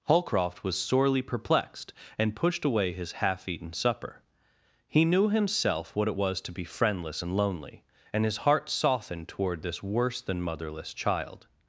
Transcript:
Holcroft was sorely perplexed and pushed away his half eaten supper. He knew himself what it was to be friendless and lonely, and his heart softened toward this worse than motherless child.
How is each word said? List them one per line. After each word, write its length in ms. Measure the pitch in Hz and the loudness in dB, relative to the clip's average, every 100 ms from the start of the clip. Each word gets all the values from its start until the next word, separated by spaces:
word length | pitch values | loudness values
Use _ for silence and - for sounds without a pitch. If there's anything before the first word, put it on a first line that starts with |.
Holcroft 580 | - 165 170 101 90 - | 6 4 4 2 2 -2
was 180 | 98 - | -4 -2
sorely 400 | - 131 135 135 | 2 2 4 2
perplexed 720 | 127 117 - 156 - - - - - - | -2 -6 2 2 2 -14 -16 -18 -14 0
and 180 | 110 | 0
pushed 300 | 107 175 170 | 2 0 0
away 280 | 151 110 92 | 0 2 0
his 200 | 87 87 | -2 -8
half 340 | - 98 92 - | 0 0 0 -6
eaten 240 | 87 80 | -6 -8
supper. 520 | - 120 - - - _ _ _ _ _ _ _ | -2 -2 -2 -10 -14 _ _ _ _ _ _ _
He 180 | 151 | 4
knew 240 | 165 180 208 | 4 4 4
himself 680 | 214 208 - 107 82 85 | 2 2 2 0 0 -2
what 120 | 107 107 | -2 0
it 80 | |
was 280 | 90 98 92 | 0 0 -2
to 120 | - | -6
be 120 | 87 | -8
friendless 580 | 85 - 113 95 82 76 | -8 0 0 2 -4 -6
and 140 | 87 | -2
lonely, 480 | 95 101 87 71 - _ _ _ | 0 0 -2 -8 -16 _ _ _
and 120 | 107 | 0
his 140 | 110 107 | 0 2
heart 300 | 143 147 - | 2 2 0
softened 600 | - 147 127 - 85 80 | 0 2 0 -4 -10 -8
toward 340 | - 95 85 | -2 -2 -2
this 200 | 85 - | -6 -6
worse 400 | 98 110 123 - | -2 0 0 -2
than 200 | - 90 | -4 -2
motherless 520 | 87 78 80 78 - | -2 -4 -6 -8 -10
child. 540 | - - 87 69 - - _ | -4 0 0 -4 -12 -20 _